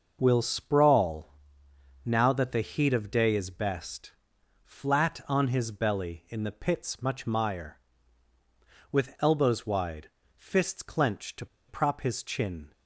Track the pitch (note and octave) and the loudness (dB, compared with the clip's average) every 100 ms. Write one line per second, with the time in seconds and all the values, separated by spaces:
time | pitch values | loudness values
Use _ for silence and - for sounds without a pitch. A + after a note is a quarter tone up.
0 | _ _ B2+ A#2+ A2 - _ D3 D3 B2+ | _ _ 4 4 0 -8 _ 4 6 6
1 | F2 D#2 - - - - - - - - | 4 -4 -12 -20 -20 -20 -20 -20 -20 -10
2 | A#2+ A#2 B2 C3 B2+ A#2 G#2+ - C#3+ B2 | -2 4 4 2 0 -2 -4 0 0 0
3 | G2+ A#2+ A2+ G#2 F#2 - G#2 F2 - - | 0 2 2 2 -4 -4 -4 -4 -8 -16
4 | - _ _ _ _ _ _ - C3+ C#3 | -18 _ _ _ _ _ _ -8 0 2
5 | D#3+ - - C#3 C3+ B2+ A2+ G#2 A2 G2+ | 0 -4 -2 0 2 0 -2 -2 -2 -2
6 | F2+ E2 _ A2+ G#2+ - - E3+ - - | -4 -10 _ -6 -6 -4 -2 -2 -4 -6
7 | B2+ C3 - A2+ A2 F#2 D2+ - _ _ | -6 -4 -4 -2 -2 -4 -12 -18 _ _
8 | _ _ _ _ _ _ _ - _ C#3 | _ _ _ _ _ _ _ -20 _ -2
9 | C3 - D3+ D3+ C3 A2+ - G2 F2 D#2 | -2 -2 0 4 2 2 -2 -2 -2 -8
10 | - _ _ _ - F#3+ E3+ - - - | -16 _ _ _ -2 -2 -2 -8 -8 0
11 | C3+ G2 - - - _ _ - D3 D3 | 0 0 -10 -12 -16 _ _ -2 -2 0
12 | B2+ - - - G#2 E2+ D2 _ | -4 -4 -8 -4 -4 -6 -12 _